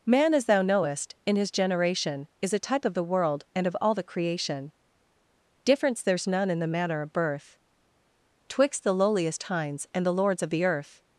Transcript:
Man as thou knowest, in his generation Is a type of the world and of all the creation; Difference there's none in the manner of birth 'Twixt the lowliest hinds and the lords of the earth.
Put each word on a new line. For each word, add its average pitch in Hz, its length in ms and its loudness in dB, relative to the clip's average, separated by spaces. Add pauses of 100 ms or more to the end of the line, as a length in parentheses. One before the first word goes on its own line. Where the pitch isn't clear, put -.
Man 285 280 4
as 277 120 2
thou 196 180 4
knowest, 185 500 0 (140)
in 208 80 2
his 202 160 0
generation 175 760 -2 (120)
Is 190 140 -2
a 202 60 -2
type 269 260 -2
of 190 80 0
the 180 100 -2
world 170 400 0 (100)
and 185 120 -2
of 180 160 -2
all 220 120 2
the 196 100 -4
creation; 170 680 -4 (920)
Difference 262 360 2
there's 185 240 0
none 190 240 0
in 170 100 0
the 165 140 -2
manner 165 280 -2
of 151 100 -8
birth 151 460 -4 (920)
'Twixt - 360 0
the 196 100 2
lowliest 185 500 0
hinds 151 500 -4
and 180 120 0
the 180 80 2
lords 190 280 0
of 165 80 -4
the 165 140 0
earth. 151 380 -4 (160)